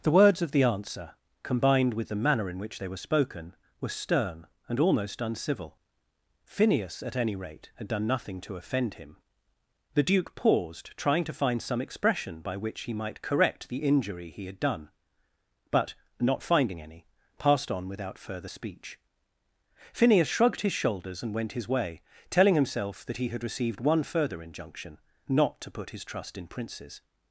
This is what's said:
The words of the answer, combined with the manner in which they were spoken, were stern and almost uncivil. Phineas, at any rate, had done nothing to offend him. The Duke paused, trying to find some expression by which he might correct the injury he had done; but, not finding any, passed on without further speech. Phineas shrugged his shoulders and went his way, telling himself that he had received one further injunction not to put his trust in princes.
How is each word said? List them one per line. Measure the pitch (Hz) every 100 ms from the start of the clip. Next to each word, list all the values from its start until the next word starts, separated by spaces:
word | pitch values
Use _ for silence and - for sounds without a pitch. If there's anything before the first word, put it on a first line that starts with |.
The | 160
words | 170 208 180
of | 160
the | 143
answer, | 127 98 101 98 82 _ _ _
combined | - 123 135 135 127
with | 110 110
the |
manner | 104 131 127 95
in | 90
which | 107 -
they | 95
were | 92
spoken, | - 156 131 87 82 - _ _
were | 117
stern | - - 156 101 82 - _ -
and | 120
almost | 175 135 104 -
uncivil. | 113 113 - 123 78 _ _ _ _ _ _ _ _
Phineas, | - 220 143 92 -
at | 120 131
any | 113 98
rate, | 90 78 - -
had | 107
done | 107 107
nothing | 127 - 92
to | - 92
offend | - 131 117
him. | - 73 85 _ _ _ _ _ _ _ -
The |
Duke | 143 190 - -
paused, | 233 123 82 82 - -
trying | 147 160 165
to |
find | 135 135 120
some | - 120
expression | 135 - 214 196 - 82
by | 80 95
which | 110 -
he | -
might | 107 107 -
correct | - 143 170 - -
the | 131
injury | 139 143 104 87 87
he | 92 95
had | 98
done; | 143 92 76 _ _ _ _ _ _ _ _
but, | 135 113 - _ _
not | 120 135
finding | - 165 120 85
any, | 78 80 _ _ _ _
passed | 143 143 -
on | 92 92
without | 95 95 -
further | - 92 90
speech. | - 110 87 - - _ _ _ _ _ _ _ _ -
Phineas | - 240 202 147
shrugged | - 240 -
his | 208
shoulders | - 127 98 92 92
and | 113
went | 107 110
his | 127 104
way, | 131 92 80 _ - -
telling | 175 196
himself | 165 131 120 101 95 -
that | 120
he | 123
had | 117
received | 117 - 120 101
one | 127 160
further | 139 165 139 87
injunction | 82 82 80 - 82 76 _ _ -
not | 135 143 -
to | -
put | - 95
his | 104
trust | - 101 - 101
in | 85
princes. | - 117 - 71 - _ _ _